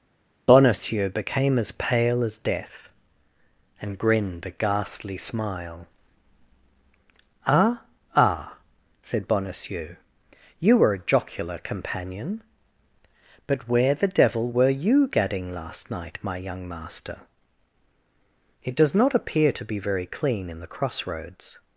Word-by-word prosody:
Bonacieux 115 -5 +7
became 130 +6 0
as 110 - -1
pale 120 0 +1
as 110 -1 -2
death, - - -5 0.9
and 100 -2 -8
grinned 100 -5 0
a - - -7
ghastly 100 0 -3
smile. 90 -5 -4 1.6
"Ah, 235 +1 +4 0.3
ah!" - - +3 0.4
said - - -4
Bonacieux, - - -3 0.6
"you 215 +8 +6
were 110 - +5
a 95 -3 -8
jocular - - -1
companion! 105 - -7 1.0
But 140 -5 -2
where 125 +3 +4
the 200 +8 0
devil 120 -10 +2
were 125 +2 +4
you 230 - +3
gadding 95 -3 -1
last 85 -2 -7
night, - - -8
my 90 - -5
young 90 0 -9
master? 85 -2 -8 1.4
It 125 - -5
does 155 +3 +4
not 255 +6 +4
appear 155 - +2
to - - -8
be 105 -2 -5
very 95 -2 -3
clean 110 - -3
in 80 0 -11
the - - -11
crossroads." 80 +3 -6
110 Hz, 120 wpm, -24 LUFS, 95-135 Hz, 1.6 s, Bonacieux